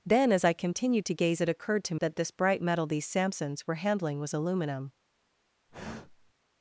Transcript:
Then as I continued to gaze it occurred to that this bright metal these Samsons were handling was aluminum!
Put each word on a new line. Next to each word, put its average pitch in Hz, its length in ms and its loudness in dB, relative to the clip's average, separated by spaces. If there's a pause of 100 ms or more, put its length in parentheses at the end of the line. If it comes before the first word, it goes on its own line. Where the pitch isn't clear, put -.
Then 240 260 6
as 185 120 4
I 170 100 6
continued 208 520 0
to - 80 -2
gaze 170 280 2
it 170 80 2
occurred 208 360 -2
to 165 140 -4
that 165 180 -2
this 165 140 -2
bright 190 300 0
metal 170 240 0
these 151 220 -2
Samsons 185 580 -2
were 165 100 -2
handling 170 440 -2
was 147 140 -4
aluminum! 151 580 -2 (1700)